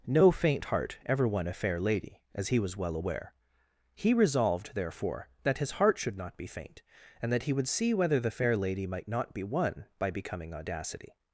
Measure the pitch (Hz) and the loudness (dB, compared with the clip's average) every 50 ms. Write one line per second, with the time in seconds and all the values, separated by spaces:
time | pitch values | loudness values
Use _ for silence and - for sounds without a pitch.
0 | - - 131 156 190 185 165 - - 160 143 - - - - 87 - - - - | -4 2 6 8 8 8 6 6 2 2 2 0 -2 -2 -2 -2 -2 -4 -8 -10
1 | - - 131 135 131 113 104 98 85 85 - - - 98 87 85 92 107 110 95 | -4 -2 0 2 2 2 2 0 -2 -4 -4 -2 -2 -2 -2 0 0 0 0 0
2 | - - - _ _ _ _ - 95 - 127 120 101 90 90 101 92 85 80 80 | -2 -8 -18 _ _ _ _ -6 -2 0 0 0 0 0 -4 -4 -4 -4 -4 -2
3 | 85 92 78 - - - _ _ _ _ _ _ _ _ _ _ _ _ _ - | -4 -4 -4 -4 -8 -12 _ _ _ _ _ _ _ _ _ _ _ _ _ 0
4 | - 214 247 233 220 156 131 131 117 101 87 90 101 - - 104 90 82 - - | 2 2 6 6 4 4 4 4 4 4 2 0 -4 -6 -4 -4 -4 -4 -4 -2
5 | 104 90 64 62 - _ _ _ _ 139 135 - 147 - - - 196 214 - - | -2 -2 -2 -4 -10 _ _ _ _ 0 0 0 -4 -6 0 4 4 4 4 2
6 | - 120 98 95 90 87 - - 87 90 - - 76 - - - _ _ _ - | -4 -6 -6 -6 -10 -10 -10 -10 -12 -10 -10 -12 -12 -12 -18 -20 _ _ _ -20
7 | - - - - - 117 120 120 - 151 135 139 131 - - - 226 233 233 190 | -20 -20 -10 -6 -2 0 0 0 0 0 0 0 0 -2 -2 0 2 2 2 2
8 | 180 160 151 127 117 113 - - 127 120 117 101 98 95 95 98 95 90 92 90 | 2 4 2 2 2 0 -2 0 2 2 2 2 2 0 0 -2 -2 -4 -4 -6
9 | - - 113 120 - - - 101 92 101 123 175 175 101 - - - _ _ _ | -6 -4 -4 -4 -4 -4 -6 -6 -6 -2 -2 0 0 -2 -4 -6 -16 _ _ _
10 | 98 95 85 98 - - - 90 80 82 82 78 80 90 87 78 78 - - - | -4 -2 -2 -4 -6 -6 -8 -8 -8 -8 -10 -8 -6 -6 -6 -6 -6 -8 -10 -12
11 | - - _ _ _ _ | -14 -18 _ _ _ _